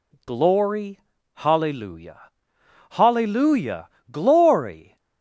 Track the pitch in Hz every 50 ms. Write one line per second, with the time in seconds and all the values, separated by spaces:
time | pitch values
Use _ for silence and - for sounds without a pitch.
0 | _ _ _ _ _ - 123 117 151 180 190 202 208 202 208 208 208 202 196 _
1 | _ _ _ _ _ _ _ - - 151 160 160 160 151 143 123 107 95 85 82
2 | 82 85 76 - - _ _ _ _ _ _ _ _ _ _ _ _ _ - -
3 | 202 233 240 233 233 208 202 240 285 311 302 247 151 113 92 82 85 _ _ _
4 | _ _ 123 147 170 254 302 339 339 320 269 170 127 101 82 80 80 _ _ _
5 | _ _ _ _